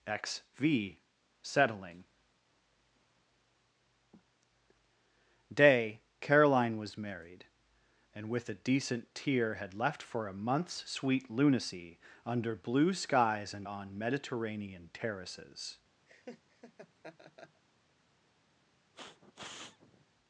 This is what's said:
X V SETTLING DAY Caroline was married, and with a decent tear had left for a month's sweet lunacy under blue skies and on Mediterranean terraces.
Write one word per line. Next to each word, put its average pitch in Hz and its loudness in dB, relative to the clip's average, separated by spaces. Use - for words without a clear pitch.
X - -6
V 123 0
SETTLING 95 0
DAY 120 8
Caroline 135 6
was 107 -8
married, 90 -10
and 110 -8
with 117 -2
a 107 -8
decent 127 -2
tear 117 0
had 95 -10
left 127 -2
for 110 -6
a 95 -10
month's 123 -4
sweet 135 -2
lunacy 110 0
under 117 -2
blue 139 2
skies 110 0
and 101 -10
on 98 -8
Mediterranean 107 -6
terraces. 90 -10